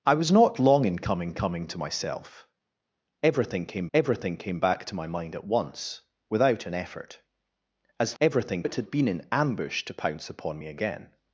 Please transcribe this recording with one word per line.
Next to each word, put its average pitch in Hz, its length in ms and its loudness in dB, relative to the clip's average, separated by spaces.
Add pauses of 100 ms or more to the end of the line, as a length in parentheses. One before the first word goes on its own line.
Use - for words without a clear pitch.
I 143 120 6
was 160 160 2
not 220 260 6
long 135 280 6
in 90 120 2
coming 87 340 -2
coming 85 380 -4
to 90 100 -10
myself; - 680 -8 (760)
everything 127 440 2
came 90 260 -4
everything 117 440 2
came 90 220 -6
back 92 280 2
to - 80 -10
my 82 120 -6
mind 82 280 -6
at - 100 -10
once, 101 560 -4 (300)
without 113 340 2
an 87 80 -8
effort, - 480 -10 (800)
as 117 200 0
everything 127 440 2
it - 120 -4
had 113 140 -4
been 139 180 2
in 92 240 -2
ambush 117 540 -2
to - 80 -10
pounce 78 380 -6
upon 78 280 -8
me 78 100 -12
again. 76 420 -6 (240)